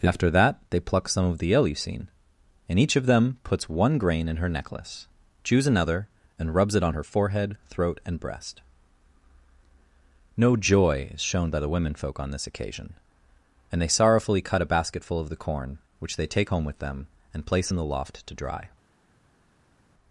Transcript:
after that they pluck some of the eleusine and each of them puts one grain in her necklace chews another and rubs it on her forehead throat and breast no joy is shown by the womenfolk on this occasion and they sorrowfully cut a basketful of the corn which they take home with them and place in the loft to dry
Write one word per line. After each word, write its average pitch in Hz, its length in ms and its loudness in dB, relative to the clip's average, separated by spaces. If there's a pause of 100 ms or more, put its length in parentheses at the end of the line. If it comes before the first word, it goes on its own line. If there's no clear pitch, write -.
after 87 280 2
that 101 280 4 (120)
they 90 80 2
pluck - 280 0
some 95 180 0
of 87 120 0
the 85 160 0
eleusine - 560 0 (580)
and 87 120 2
each 147 160 4
of 131 100 2
them 123 380 4
puts - 260 -4
one 107 280 2
grain 82 300 0
in 82 100 -2
her 87 120 -2
necklace - 580 -8 (360)
chews 131 240 2
another 85 400 2 (320)
and 82 160 -2
rubs 101 180 4
it 101 100 2
on 82 120 0
her 78 100 -6
forehead 101 540 -2 (100)
throat 87 380 -2
and 85 120 -4
breast - 440 -12 (1800)
no 120 180 6
joy 95 580 4
is - 80 -12
shown 87 280 -2
by 76 100 -2
the 73 80 -2
womenfolk 76 500 -4
on 69 140 -8
this 69 160 -8
occasion - 500 -12 (760)
and 87 80 0
they 82 80 0
sorrowfully 110 520 4
cut 95 200 0
a 82 100 -2
basketful 82 480 -2
of 80 80 -6
the 80 80 -8
corn 71 440 -8 (200)
which - 160 -10
they 78 120 -4
take 101 240 -2
home 85 160 0
with 71 120 -6
them 69 300 -8 (260)
and 76 140 -8
place 92 260 0
in 95 60 0
the 82 100 -2
loft 69 400 -6
to - 80 -16
dry 73 360 -10 (1400)